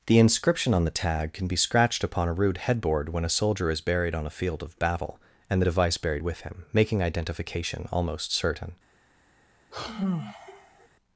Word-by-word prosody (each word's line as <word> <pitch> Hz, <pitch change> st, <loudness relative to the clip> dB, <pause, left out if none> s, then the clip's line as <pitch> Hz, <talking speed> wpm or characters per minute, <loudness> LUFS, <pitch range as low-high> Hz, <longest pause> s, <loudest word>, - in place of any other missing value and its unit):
"The 115 Hz, 0 st, +8 dB
inscription 115 Hz, +4 st, +5 dB
on 90 Hz, -, +3 dB
the 80 Hz, -, 0 dB
tag 80 Hz, -2 st, -2 dB
can 95 Hz, +2 st, -5 dB
be 90 Hz, -, -3 dB
scratched 115 Hz, +7 st, +4 dB
upon 85 Hz, -2 st, -1 dB
a 85 Hz, -, -1 dB
rude 95 Hz, +1 st, +1 dB
headboard 80 Hz, -, -1 dB
when 85 Hz, 0 st, -3 dB
a 85 Hz, -, -2 dB
soldier 95 Hz, 0 st, +2 dB
is 80 Hz, -1 st, -1 dB
buried 85 Hz, 0 st, 0 dB
on 80 Hz, -2 st, -4 dB
a 75 Hz, -, -9 dB
field 90 Hz, -4 st, -4 dB
of 80 Hz, -, -13 dB
battle 85 Hz, +1 st, -2 dB, 0.3 s
and 95 Hz, -, +2 dB
the -, -, +3 dB
device 90 Hz, -1 st, +3 dB
buried 75 Hz, 0 st, -3 dB
with 85 Hz, 0 st, -5 dB
him, 90 Hz, -1 st, -13 dB
making 110 Hz, -2 st, +3 dB
identification 85 Hz, 0 st, -4 dB
almost 90 Hz, -1 st, -2 dB
certain. -, -, -1 dB
85 Hz, 170 wpm, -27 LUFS, 80-95 Hz, 0.3 s, The